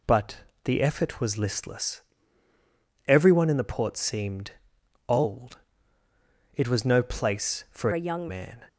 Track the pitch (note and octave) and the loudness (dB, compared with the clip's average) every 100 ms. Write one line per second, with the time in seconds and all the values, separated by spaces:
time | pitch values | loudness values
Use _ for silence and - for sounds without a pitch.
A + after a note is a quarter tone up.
0 | - A2+ G#2 - - _ - B2+ D3 - | 4 2 2 -16 -20 _ -2 2 2 0
1 | E3 - A#2 G#2 G#2 - - F2 - - | -4 -2 -4 -2 -4 -4 -10 -8 -10 -10
2 | _ _ _ _ _ _ _ _ _ _ | _ _ _ _ _ _ _ _ _ _
3 | - C#3+ F3+ E3+ D#3+ C#3+ - - A2 - | 4 6 8 6 4 0 -2 -4 -4 -4
4 | - G#2+ G2+ G2 G2 - _ _ _ _ | -6 -4 -6 -6 -12 -18 _ _ _ _
5 | - B2 A2+ A2+ B2 - _ _ _ _ | -2 0 0 -4 -16 -20 _ _ _ _
6 | _ _ _ _ _ - A#2+ A#2+ B2 B2 | _ _ _ _ _ -4 0 0 4 2
7 | B2 - A#2 G#2 - - - - - E3+ | 2 -2 -2 -2 -6 -8 -12 -4 -2 -2
8 | F3 E3+ E3+ F#2 - A#2+ - | -4 -6 -6 -10 -12 -16 -20